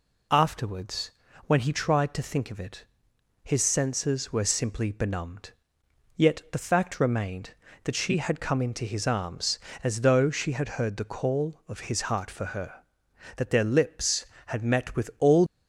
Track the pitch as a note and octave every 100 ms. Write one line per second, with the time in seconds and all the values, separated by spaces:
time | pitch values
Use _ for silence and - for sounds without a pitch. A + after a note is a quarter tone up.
0 | _ _ _ C#3+ D#3 - G#2 F#2 F#2+ -
1 | - _ _ - - D3 B2+ D3+ - D3
2 | C#3+ - - D3 A#2+ G2+ F#2 - - _
3 | _ _ _ _ - C3+ - - C3+ C3
4 | C#3+ C3+ - A#2 G2+ - A#2 G2+ A2 G#2
5 | G#2+ F#2 E2+ F#2+ - _ _ _ _ _
6 | _ - D#3 - - - - F3 F#3 -
7 | C3 A#2 G2 F#2 F#2+ - - - - -
8 | - F#3 - D3+ - C3 B2 A#2 G#2 G#2+
9 | B2+ A2 F2 F2+ - - - - B2+ A2
10 | C3 B2+ C#3+ D3 D#3 C3 C#3+ - A2+ G#2
11 | G#2+ - C3 C3+ D#3 D#3 - - - A#2
12 | - G#2+ F#2 - F#2+ G#2 F2 - _ _
13 | _ _ - - B2+ A#2+ G#2+ C#3 - -
14 | - - - - - A2+ A#2 B2 - -
15 | A2+ _ C#3+ D#3+ F3+ _